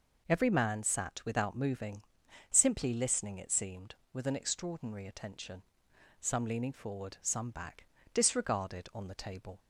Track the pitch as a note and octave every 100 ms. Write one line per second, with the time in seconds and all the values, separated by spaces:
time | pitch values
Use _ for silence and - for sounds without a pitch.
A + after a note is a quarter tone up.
0 | _ _ - E3 B3+ E3+ A2+ G#2+ G#2+ -
1 | F#2 - - A2 G#2 G#2 C#3 B2+ G#2+ G#2
2 | - _ _ - - - C4+ A3 C3 A#2
3 | B2+ - G#2 F#2+ F#2 - G2 F#2 G2 -
4 | _ C3 B2+ C3+ - - F3 E3+ A#2 G#2
5 | F#2+ - G#2 F#2+ - F#2+ _ _ _ _
6 | - _ - B2 A2+ A#2 B2+ - A2 G2+
7 | F#2+ - - A#2 A#2+ A2+ F2 - - _
8 | - - A#3 B3+ - G#2 F#2+ F2+ - A2+
9 | F#2+ G2 G#2+ F#2+ - F2+